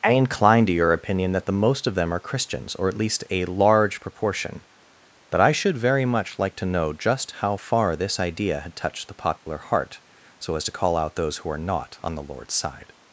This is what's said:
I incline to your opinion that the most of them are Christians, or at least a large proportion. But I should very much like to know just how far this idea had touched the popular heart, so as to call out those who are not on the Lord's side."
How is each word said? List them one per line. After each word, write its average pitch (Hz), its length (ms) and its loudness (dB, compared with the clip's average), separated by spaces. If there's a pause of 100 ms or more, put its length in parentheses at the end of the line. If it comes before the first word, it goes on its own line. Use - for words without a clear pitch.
I 110 100 4
incline 117 520 6
to 92 80 2
your 85 200 4
opinion 92 400 0
that 92 120 0
the 98 60 -2
most 107 340 2
of 117 80 -2
them 85 180 0
are 87 80 -2
Christians, - 560 -6
or 95 120 -2
at 92 100 -2
least 107 320 -2
a 92 160 -2
large 101 540 4
proportion. - 640 -6 (680)
But 85 120 2
I 120 100 8
should 160 260 0
very 127 280 2
much 120 340 -2
like 98 160 -2
to - 100 -6
know 87 260 0
just 117 420 -2
how 101 220 -2
far 98 440 0
this 92 220 -4
idea 87 420 -2
had 82 160 -14
touched - 320 -6
the - 40 -16
popular - 440 -4
heart, - 420 -2 (400)
so 82 160 -6
as 76 100 -4
to - 60 -6
call 87 260 0
out 78 200 -2
those 78 220 -4
who 82 120 -8
are 76 80 -4
not 85 420 -6
on 82 140 -6
the 73 80 -10
Lord's 69 320 -12
side." - 380 -8 (200)